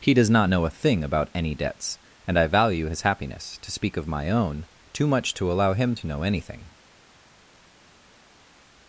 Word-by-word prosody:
He 140 - +5
does 120 -4 +6
not 110 -4 +6
know 90 -2 +3
a 80 - -2
thing 80 - +1
about 75 +1 -1
any 80 -3 -2
debts 70 - -5 0.3
and 90 -2 +2
I 80 - +5
value 100 -5 +3
his 80 0 -5
happiness, 100 -9 -3
to - - -10
speak - - -3
of - - -5
my 75 0 -4
own, 90 -9 -1 0.3
too 145 - 0
much 130 -5 +1
to 90 -2 -2
allow 95 +2 +3
him 125 +3 0
to 110 - -7
know 75 0 -6
anything. 100 -3 -4
90 Hz, 180 wpm, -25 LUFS, 80-110 Hz, 0.3 s, does